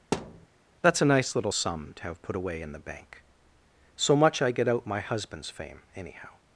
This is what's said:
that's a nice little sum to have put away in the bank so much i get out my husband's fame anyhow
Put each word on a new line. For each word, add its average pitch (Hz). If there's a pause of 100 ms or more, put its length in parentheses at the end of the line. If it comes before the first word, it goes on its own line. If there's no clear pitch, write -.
(800)
that's 170
a 165
nice 135
little 110
sum 80
to -
have 85
put 98
away 90
in 76
the 73
bank - (720)
so -
much 151
i 127
get 120
out 120
my 104
husband's 104
fame 69 (140)
anyhow - (200)